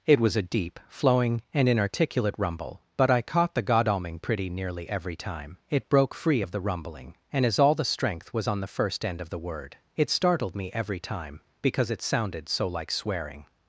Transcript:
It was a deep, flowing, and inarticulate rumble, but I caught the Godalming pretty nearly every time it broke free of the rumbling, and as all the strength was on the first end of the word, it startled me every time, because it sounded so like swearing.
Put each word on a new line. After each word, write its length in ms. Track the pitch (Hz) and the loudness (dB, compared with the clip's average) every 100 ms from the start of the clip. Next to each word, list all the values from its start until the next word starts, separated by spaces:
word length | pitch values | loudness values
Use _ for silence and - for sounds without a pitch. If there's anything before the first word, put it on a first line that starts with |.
| - | 6
It 120 | 135 | 6
was 160 | 113 | 6
a 140 | 104 92 | 2 0
deep, 300 | 110 85 - - | -2 -2 -6 -20
flowing, 560 | - 135 127 120 117 _ | 0 4 4 2 0 _
and 160 | 151 127 | 2 4
inarticulate 640 | 117 101 - 165 - 104 | 4 2 0 0 2 0
rumble, 460 | - 92 82 78 82 _ - | 0 -2 -2 -8 -10 _ 0
but 140 | 131 | 4
I 100 | 123 | 4
caught 320 | - 170 170 | 2 0 2
the 80 | - | 0
Godalming 560 | 101 113 113 98 90 82 | 2 2 4 0 -2 -6
pretty 320 | - 104 92 | -4 -2 -2
nearly 400 | 90 92 87 85 | -2 -4 -4 -4
every 260 | 101 87 | -4 -4
time 420 | 85 104 80 73 90 _ | -6 -6 -8 -10 -16 _
it 200 | 143 - | -2 4
broke 260 | 139 135 | 4 4
free 260 | - 165 135 | 0 2 2
of 120 | 92 | 0
the 80 | 101 | -2
rumbling, 560 | 95 90 82 73 - - _ | -2 -4 -6 -12 -16 -18 _
and 100 | 139 | 0
as 160 | 123 101 | 2 4
all 140 | 143 | 4
the 100 | 147 | 4
strength 480 | 143 - 117 85 - | -2 -2 -2 -2 -4
was 160 | 117 110 | -4 -2
on 140 | 101 | -2
the 120 | 98 | -4
first 300 | - 104 - | -2 -2 -2
end 160 | 101 85 | -6 -6
of 80 | 85 | -6
the 100 | 87 | -6
word, 380 | 87 78 71 - _ - | -6 -8 -10 -18 _ -2
it 120 | 147 | -2
startled 460 | - 180 175 101 98 | 2 2 2 -2 -4
me 140 | 92 | -6
every 280 | 113 107 92 | -4 -4 -6
time, 420 | - 95 76 76 _ _ | -6 -8 -8 -14 _ _
because 300 | 135 - 110 | -2 0 -2
it 100 | 113 | -2
sounded 480 | - 123 107 85 78 | -2 -2 -2 -6 -6
so 180 | - 98 | -2 -2
like 240 | 85 80 | -4 -6
swearing. 540 | - 107 92 73 76 73 _ | -4 -2 -4 -4 -10 -18 _